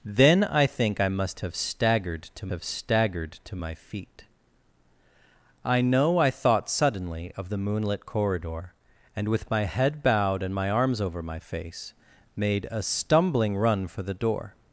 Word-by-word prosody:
Then 140 - +7
I 150 -8 +4
think 115 -6 -1
I 100 -1 +3
must 95 -1 -3
have - - -6
staggered 95 -8 0
to 105 - -10
have 90 -3 -6
staggered 90 -8 0
to 95 - -11
my 80 -2 -7
feet. 80 - -13 1.4
I 125 0 +3
know 135 +8 +4
I 150 -5 +5
thought 115 -5 +2
suddenly 90 - -1
of 95 -2 -8
the 105 0 -4
moonlit 105 0 -2
corridor, 90 -5 -3 0.4
and 105 -1 -3
with 110 0 -1
my 110 -1 +1
head 135 +8 -1
bowed 95 -2 +2
and 95 0 -4
my 95 0 -1
arms 125 +1 +1
over 90 -3 -4
my 80 0 -8
face, 85 0 -10 0.4
made 105 -1 -1
a 110 -2 -4
stumbling 125 - +2
run 105 -3 +1
for 90 +3 -8
the 100 +1 -5
door. 110 +3 -3
105 Hz, 165 wpm, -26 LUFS, 95-115 Hz, 1.4 s, Then